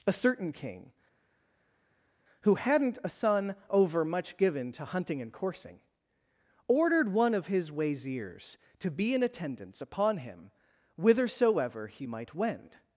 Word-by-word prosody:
A 195 - +4
certain 225 -7 +1
King, 90 -9 -13 1.5
who 205 -1 +6
hadn't 260 +2 +2
a - - -4
son 200 -3 +1 0.2
over 180 -5 +4
much 175 +2 -4
given 145 -11 +1
to - - -10
hunting 175 -6 -4
and 115 -2 -11
coursing, 190 -1 -7 0.9
ordered 315 -2 +4
one 230 +3 +4
of 195 -5 -1
his 185 -5 -1
Wazirs 135 - -5 0.2
to 185 - -3
be 210 - 0
in 255 - +2
attendance 135 - -5
upon 205 0 0
him 100 - -15 0.5
whithersoever 225 - +3
he 110 +5 -12
might 115 0 -9
wend. 220 +7 -4
185 Hz, 135 wpm, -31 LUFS, 135-225 Hz, 1.5 s, who